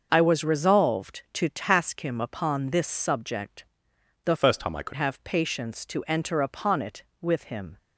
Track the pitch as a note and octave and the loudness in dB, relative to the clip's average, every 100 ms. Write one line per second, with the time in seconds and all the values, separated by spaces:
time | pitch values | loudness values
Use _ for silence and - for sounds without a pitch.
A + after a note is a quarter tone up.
0 | _ E3 E3+ D#3+ D#3 D3+ E3+ G3+ D3+ G#2 | _ 4 4 2 0 2 6 6 4 0
1 | - - _ - E3 - - F#3 - - | -6 -16 _ -4 -4 -2 2 2 2 -8
2 | C#3+ A#2+ A#2+ - D#3+ C#3 C3+ E3+ D#3 - | -6 -4 -4 -2 -2 -2 0 -2 -2 -4
3 | - C3+ - A2 G2+ - _ _ _ _ | -2 -2 -2 -6 -6 -14 _ _ _ _
4 | _ _ - E3 C3+ - - D2+ - C3+ | _ _ -2 4 4 4 -4 -6 -8 -4
5 | C#3+ - - F3 D#3+ - A#2 A2 - D3+ | -4 -4 -2 -2 0 -4 -6 -8 -8 -6
6 | - D#3+ D#3+ D#3+ C#3 - G#3 F3 G#2+ - | -2 -2 0 0 -2 -2 0 0 -2 -10
7 | _ _ E3+ E3 - G#2+ F2+ G2+ _ | _ _ -2 -2 -2 -10 -10 -14 _